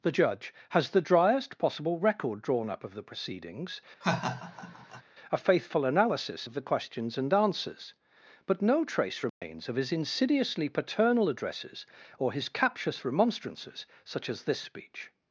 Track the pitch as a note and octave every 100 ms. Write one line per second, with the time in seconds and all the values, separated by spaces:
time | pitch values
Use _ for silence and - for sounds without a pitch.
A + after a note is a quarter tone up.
0 | E3+ D3+ C#3 G2+ - - - F3 C#3 F#3+
1 | D#3 F3 F#3 C4+ - - D3 - D3+ E3+
2 | F3 D#3 B2+ G#2 B2+ B2 A2 - G2 G#2
3 | - - - F#2 E2+ G#2 F3+ - - -
4 | - F3 - B2+ - - - - - -
5 | _ - - D#3+ - F3+ - D#3 C3 D#3
6 | A3+ D3+ - E2+ - B2+ C3+ C#3 - -
7 | A#2 B2 C3+ G3 G#3 - - D#2+ - _
8 | _ _ - - - F#3 G#3 D4 E4 -
9 | G2 - A#2+ _ E2 D#2+ - B2 C3 E3
10 | D#3 - C4 C#4+ A#3+ - D3 - D3 -
11 | A3+ A#3+ F#3+ B2 F#2+ - - - - -
12 | - - B2+ C#3 B2+ - B3+ - E3+ -
13 | B2+ D3 A#3 - - D#2 - - - -
14 | - - - A2+ - B2+ - - - -
15 | - _ _